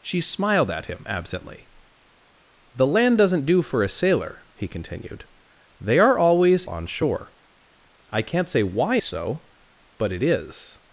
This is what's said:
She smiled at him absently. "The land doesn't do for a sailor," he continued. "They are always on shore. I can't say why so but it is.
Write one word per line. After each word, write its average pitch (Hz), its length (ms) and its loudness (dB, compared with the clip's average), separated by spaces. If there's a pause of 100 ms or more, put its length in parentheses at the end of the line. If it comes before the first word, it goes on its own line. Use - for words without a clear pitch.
She - 180 -4
smiled 190 520 2
at 82 160 -6
him 85 180 -10
absently. - 640 -10 (1040)
"The 131 120 4
land 226 320 4
doesn't 180 260 4
do 175 160 4
for 120 220 0
a 98 60 0
sailor," 147 520 0 (140)
he 98 120 -6
continued. - 580 -12 (540)
"They 113 200 2
are 240 180 4
always 180 500 4
on 85 200 -8
shore. - 460 -4 (800)
I 110 100 -2
can't 170 280 -4
say 113 140 2
why 117 360 -2
so 90 440 -4 (560)
but 101 140 -2
it 92 100 -4
is. 104 560 -4 (140)